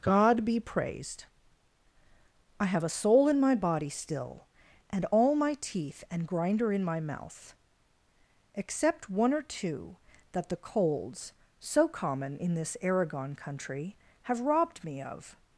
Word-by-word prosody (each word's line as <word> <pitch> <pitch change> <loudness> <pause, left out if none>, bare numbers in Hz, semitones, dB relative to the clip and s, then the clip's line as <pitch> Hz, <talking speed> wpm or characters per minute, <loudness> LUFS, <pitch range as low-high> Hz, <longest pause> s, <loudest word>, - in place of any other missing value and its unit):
God 220 +5 +6
be 235 +1 +1
praised 220 - -5 1.4
I - - +4
have 180 -4 +1
a 165 - 0
soul 230 - +6
in 295 -2 +5
my 270 -1 +6
body 165 - 0
still, 145 -3 -7 0.5
and 195 -2 -1
all 235 +7 +6
my 295 0 +2
teeth 160 -9 -6
and 170 -1 -4
grinder 200 +6 +1
in 200 -1 0
my 165 -2 -2
mouth, 155 -3 -10 1.0
except 310 - -1
one 225 +7 +3
or 305 - 0
two 185 - -7 0.4
that 180 -1 -4
the 175 - -3
colds, 170 -5 -2 0.3
so 305 +2 +4
common 135 - -5
in 175 -1 -2
this 160 -1 -4
Aragon 160 -7 -1
country, 145 +6 -9 0.3
have 245 -1 -2
robbed 320 +1 +2
me 145 -4 -9
of. - - -13
185 Hz, 145 wpm, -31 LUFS, 160-235 Hz, 1.4 s, God